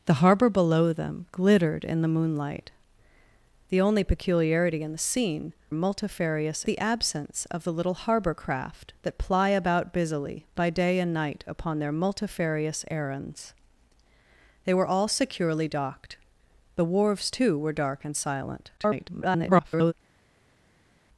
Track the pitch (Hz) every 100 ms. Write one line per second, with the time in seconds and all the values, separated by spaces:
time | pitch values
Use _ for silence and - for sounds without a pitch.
0 | - 139 180 196 247 196 170 160 165 160
1 | 151 160 175 - 190 208 165 156 - 165
2 | 160 160 160 151 143 - - _ _ _
3 | _ _ _ _ _ _ _ 185 196 214
4 | 185 175 - 175 160 160 175 160 156 160
5 | - 254 220 151 160 - _ 156 185 202
6 | 208 - 170 156 156 156 - - 214 233
7 | - 156 147 - - 170 180 165 175 180
8 | - 226 180 151 - 131 - - - -
9 | 170 - - 190 196 196 180 175 180 180
10 | 165 151 143 - _ - 175 170 180 185
11 | 175 165 151 - - - 170 156 147 156
12 | 190 196 208 - 165 156 156 156 - 160
13 | 143 135 139 147 - _ _ _ _ _
14 | _ _ _ _ _ _ - 185 170 185
15 | 214 - 277 - 170 156 160 147 135 -
16 | - - _ _ _ _ _ - 165 190
17 | 208 196 - - 254 147 156 151 143 139
18 | 151 147 147 139 135 131 - _ 208 -
19 | - 175 185 170 170 185 - 160 165 -
20 | _ _ _ _ _ _ _ _ _ _
21 | _